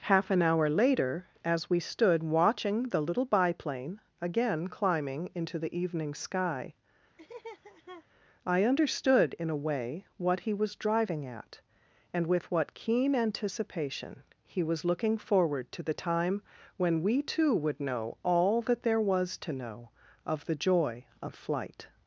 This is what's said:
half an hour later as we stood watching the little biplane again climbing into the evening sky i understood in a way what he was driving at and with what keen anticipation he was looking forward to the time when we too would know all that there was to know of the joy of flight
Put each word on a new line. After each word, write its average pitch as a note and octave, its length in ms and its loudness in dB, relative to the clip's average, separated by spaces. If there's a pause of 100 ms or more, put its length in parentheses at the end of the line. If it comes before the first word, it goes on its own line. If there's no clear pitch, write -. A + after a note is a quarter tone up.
half G3 260 2
an F3+ 100 4
hour D#3+ 260 4
later E3+ 600 0 (180)
as E3+ 240 -2
we F3 100 2
stood E3+ 440 2
watching G3+ 680 2
the E3+ 120 0
little F3 240 0
biplane F3 760 0 (180)
again F3+ 480 -2
climbing D#3+ 680 -2
into E3 240 -4
the D#3+ 120 -4
evening E3+ 440 -4
sky E3+ 580 -4 (1700)
i F3+ 160 2
understood C4 760 2
in E3 140 -2
a D3+ 60 -2
way C#3+ 500 -4 (100)
what F3+ 240 0
he G#3+ 140 -2
was G#3 220 -2
driving G#3 500 -2
at - 340 -14 (520)
and E3+ 160 0
with F3 240 2
what E3 220 0
keen B3+ 420 2
anticipation G3 1040 -4 (240)
he - 160 -2
was D#3+ 220 -2
looking G#3+ 340 0
forward D3+ 540 0
to D#3+ 100 -10
the D#3 120 -2
time F3 460 0 (360)
when E3+ 260 2
we A#3 180 2
too D4 320 0
would D3+ 280 0
know B2 420 -2
all F3+ 380 2
that A#3 240 -2
there A3+ 160 2
was F#3 380 0
to - 140 -6
know A#2+ 380 -8 (340)
of D3+ 200 -2
the D#3+ 100 -2
joy D3 500 0 (160)
of C#3 140 -8
flight - 540 -6 (180)